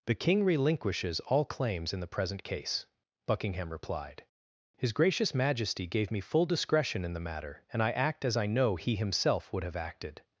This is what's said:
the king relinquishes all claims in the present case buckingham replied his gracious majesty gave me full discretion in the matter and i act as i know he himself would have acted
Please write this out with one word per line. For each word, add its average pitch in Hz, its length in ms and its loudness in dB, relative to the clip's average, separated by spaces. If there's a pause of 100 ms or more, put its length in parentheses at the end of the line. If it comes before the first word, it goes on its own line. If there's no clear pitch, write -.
the 113 80 2
king 196 280 4
relinquishes 139 760 2
all 139 240 2
claims 95 480 -2
in 95 60 -4
the 90 80 -6
present 95 360 -2
case - 440 -6 (400)
buckingham 92 440 -2
replied 78 540 -6 (520)
his 113 160 0
gracious 180 420 2
majesty 123 500 0
gave 107 240 0
me 107 100 -2
full 160 280 2
discretion 151 580 0
in 87 80 -2
the 85 60 -4
matter 78 420 -6 (100)
and 113 120 2
i 117 80 2
act 143 340 0
as 117 100 0
i 107 120 2
know 110 300 2
he 117 180 0
himself 101 580 0
would 92 100 -2
have 85 120 -6
acted 82 480 -8 (160)